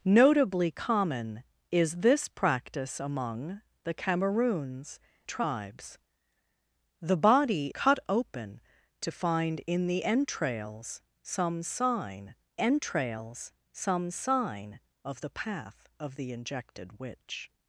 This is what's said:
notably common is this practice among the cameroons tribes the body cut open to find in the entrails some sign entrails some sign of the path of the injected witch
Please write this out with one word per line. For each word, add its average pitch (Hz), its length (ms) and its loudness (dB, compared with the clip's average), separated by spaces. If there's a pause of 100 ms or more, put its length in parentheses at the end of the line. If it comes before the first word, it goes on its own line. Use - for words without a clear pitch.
notably 208 680 6
common 131 720 0 (280)
is 170 260 4
this 233 300 4
practice - 720 -2
among 139 600 -4 (220)
the 165 100 -4
cameroons 185 1040 -2 (240)
tribes 120 760 -6 (1040)
the 170 140 2
body 208 580 4
cut - 300 2 (100)
open 120 520 -4 (400)
to 165 100 -4
find 165 560 0
in 175 200 0
the 180 160 0
entrails 123 1000 -2 (200)
some 170 380 -2
sign 139 760 -4 (240)
entrails 123 960 -2 (200)
some 180 360 -2
sign 131 720 -4 (260)
of 139 160 -6
the 147 80 -8
path - 580 -10 (100)
of 139 180 -10
the 127 180 -6
injected 117 680 -10
witch - 500 -12 (180)